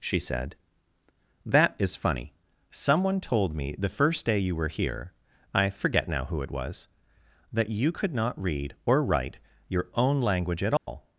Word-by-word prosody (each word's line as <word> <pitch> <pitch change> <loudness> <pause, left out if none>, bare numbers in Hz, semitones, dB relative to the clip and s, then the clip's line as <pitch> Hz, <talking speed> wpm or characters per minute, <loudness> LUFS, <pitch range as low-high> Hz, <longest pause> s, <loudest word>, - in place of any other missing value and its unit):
She - - +1
said: 60 0 -2 0.9
"That - - +6
is - - +1
funny, - - -2 0.4
someone 190 +6 +3
told 100 - 0
me 75 -1 -4
the 100 - 0
first 145 - +1
day 110 -3 +3
you 90 -2 -1
were 80 -1 -1
here, 80 - -4 0.4
I 100 0 +4
forget 100 - +1
now 65 - -2
who 80 -1 -4
it 70 - -6
was, 65 -2 -5 0.7
that 115 -1 +1
you 115 +9 +1
could 175 -2 -3
not 115 -3 -1
read 70 -6 -3
or - - +5
write - - -1 0.3
your 90 -1 -2
own 130 +3 +3
language 90 -6 0
at - - +1
all." - - -3
100 Hz, 170 wpm, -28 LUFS, 80-125 Hz, 0.9 s, That